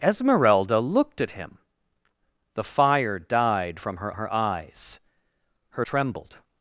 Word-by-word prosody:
Esmeralda 180 - +4
looked 275 - 0
at - - -2
him. - - -14 1.0
The - - -4
fire 140 -8 +2
died 100 -3 0
from 100 -1 -8
her 105 +2 -8
her 110 +2 -8
eyes, 110 -2 -4 0.7
her 120 - -4
trembled. 135 +1 -4
115 Hz, 120 wpm, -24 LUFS, 105-140 Hz, 1.0 s, Esmeralda